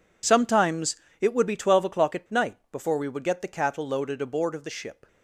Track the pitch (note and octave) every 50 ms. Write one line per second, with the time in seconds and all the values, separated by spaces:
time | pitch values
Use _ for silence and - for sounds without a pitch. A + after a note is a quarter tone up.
0 | _ _ _ _ - - A3 A#3 A#3+ - A3+ A3 F#3+ E3 D#3+ E3 D#3+ D#3 - _
1 | _ _ _ _ F#3 A3+ A#3 B3 A3 F#3 G#3 - - G3 F#3+ F#3+ F#3 F#3 - F3+
2 | D#3+ D3+ - F3 - _ G#3+ A#3+ A#3 C#3 - _ _ _ - C3+ - E3 D#3 D3
3 | C#3+ C#3 B2+ C#3+ C3 E3 F3+ F3+ - - - F3 D3+ C#3 C#3+ - D3+ C#3 C3+ C3+
4 | C#3+ C#3 C#3 C3 C#3 C3 B2 D3+ E3 E3 D#3 D3+ C#3+ - - - - A2+ - _
5 | - _ _ _